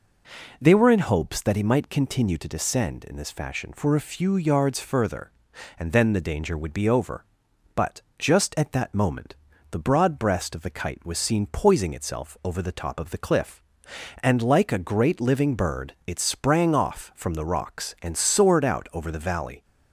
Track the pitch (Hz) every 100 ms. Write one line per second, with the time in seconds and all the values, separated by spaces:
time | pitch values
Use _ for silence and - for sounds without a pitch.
0 | _ _ - - - - 143 202 247 226
1 | 131 92 78 - - 101 104 135 - -
2 | 135 - 107 82 73 78 - 131 92 62
3 | - 71 73 - 65 - - - 147 147
4 | - - 180 196 156 143 139 131 - 135
5 | 107 62 - _ _ - - - 85 117
6 | 113 101 80 76 80 80 80 87 104 123
7 | - - _ _ _ _ _ - - -
8 | _ _ - 185 - - 151 131 - 101
9 | 98 65 - - _ _ _ 85 78 143
10 | 185 143 107 90 - - 90 - 78 64
11 | 85 82 - 110 104 - 202 175 87 64
12 | - 60 - - 92 87 87 - 71 -
13 | 78 - - 139 - - _ _ - -
14 | - - 131 123 117 151 208 101 85 104
15 | 123 - 120 135 143 110 87 65 65 -
16 | - 85 - - 131 160 170 147 98 -
17 | - - 92 80 78 85 - - - -
18 | 85 80 - - 190 170 135 71 - 85
19 | 80 80 82 85 64 62 _ _ _